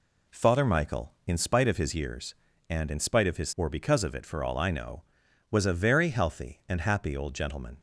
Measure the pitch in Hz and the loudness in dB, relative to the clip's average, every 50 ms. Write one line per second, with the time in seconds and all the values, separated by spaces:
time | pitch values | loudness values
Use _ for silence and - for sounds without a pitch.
0 | _ _ _ _ _ _ - - - 113 120 139 143 123 87 78 73 - - 60 | _ _ _ _ _ _ -6 4 4 6 6 6 4 4 4 2 2 0 -4 -6
1 | 58 - _ _ _ - 87 85 - - - 123 135 120 90 - 82 71 - 82 | -6 -8 _ _ _ -2 -2 -2 0 2 2 4 4 4 2 2 0 -2 0 -4
2 | 71 62 58 64 - - - _ _ _ _ _ _ _ 85 80 78 73 73 73 | -4 -4 -6 -10 -12 -14 -14 _ _ _ _ _ _ _ -2 -2 -2 -2 -2 -4
3 | - - - 117 104 90 85 - 80 - - - 87 78 82 80 - - 147 127 | -2 2 2 4 2 2 0 -2 -6 -6 -2 -2 -4 -2 -2 -4 0 0 2 2
4 | 101 71 67 65 - - - 76 65 62 62 65 85 95 85 65 58 60 64 - | 2 -4 -6 -8 -10 -8 -6 -4 -4 -2 -2 0 0 0 -2 -2 -4 -8 -12 -14
5 | _ _ _ _ _ _ _ _ _ _ - 107 92 101 87 85 98 113 131 156 | _ _ _ _ _ _ _ _ _ _ 0 2 4 2 2 2 2 4 4 4
6 | 175 170 117 120 90 80 - - 64 60 - _ _ - 92 80 76 - 104 101 | 2 0 0 0 0 0 0 -6 -12 -12 -12 _ _ -4 -4 -2 0 0 0 0
7 | - 80 71 69 71 73 69 - 78 73 76 71 62 60 65 71 | 0 -4 -4 -4 -6 -6 -4 -4 -4 -4 -4 -8 -10 -12 -12 -14